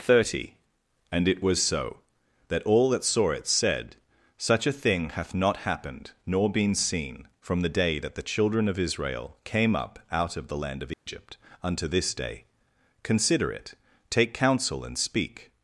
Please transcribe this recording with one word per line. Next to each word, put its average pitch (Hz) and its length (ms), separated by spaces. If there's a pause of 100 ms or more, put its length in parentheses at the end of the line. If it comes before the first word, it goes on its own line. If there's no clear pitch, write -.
Thirty 110 540 (560)
And 87 160
it 95 160
was 92 180
so, 67 360 (500)
that 85 140
all 117 280
that 120 140
saw 101 280
it 65 140
said: 69 500 (420)
'Such - 280
a 143 60
thing 90 380
hath - 240
not 95 240
happened - 540 (140)
nor 95 220
been 104 260
seen 69 540 (100)
from 87 220
the 90 80
day 82 300
that 73 160
the - 80
children 107 440
of 95 120
Israel 67 680
came 110 320
up 62 240 (100)
out 85 280
of 65 100
the 73 80
land 69 260
of 67 80
Egypt - 460 (260)
unto 87 240
this 90 280
day; 57 320 (560)
consider 120 500
it, - 220 (340)
take 117 240
counsel, 123 540
and 62 120
speak.' - 540 (120)